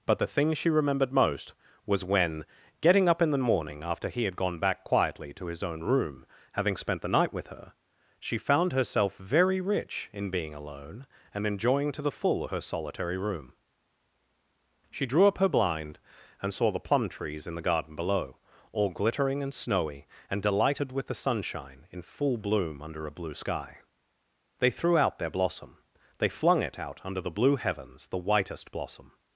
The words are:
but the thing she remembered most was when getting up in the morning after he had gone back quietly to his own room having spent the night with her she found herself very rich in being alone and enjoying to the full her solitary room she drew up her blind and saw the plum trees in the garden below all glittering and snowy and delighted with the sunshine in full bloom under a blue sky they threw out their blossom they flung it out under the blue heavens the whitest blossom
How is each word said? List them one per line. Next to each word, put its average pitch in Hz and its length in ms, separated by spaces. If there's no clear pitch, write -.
but 107 140
the 101 80
thing 151 260
she 160 160
remembered 143 440
most 90 400
was 98 200
when 87 400
getting 185 280
up 165 120
in 160 100
the 143 60
morning 80 460
after 85 260
he 120 140
had 95 120
gone 90 240
back 95 240
quietly 80 500
to 90 140
his 85 160
own 82 180
room 85 440
having 98 240
spent 92 240
the 87 60
night 135 260
with 90 140
her - 260
she - 180
found 160 340
herself 123 460
very 180 440
rich - 520
in 101 160
being 82 240
alone 73 540
and 104 140
enjoying 123 440
to 143 100
the 143 100
full 95 380
her 90 120
solitary 87 560
room 90 360
she - 120
drew 139 200
up 202 120
her 196 100
blind 85 520
and 98 120
saw 113 160
the 92 100
plum 127 280
trees 78 400
in 82 80
the 85 60
garden 80 340
below 85 420
all 104 160
glittering 135 520
and 139 120
snowy 80 520
and 101 120
delighted 117 500
with 131 160
the 127 60
sunshine 76 800
in 90 100
full 135 360
bloom 98 440
under 78 240
a 76 60
blue 80 220
sky 73 460
they 127 120
threw 170 260
out 131 220
their 82 100
blossom 92 460
they 104 100
flung 165 320
it 78 180
out 76 240
under 95 160
the 87 120
blue 127 260
heavens 71 500
the 92 100
whitest 92 540
blossom - 400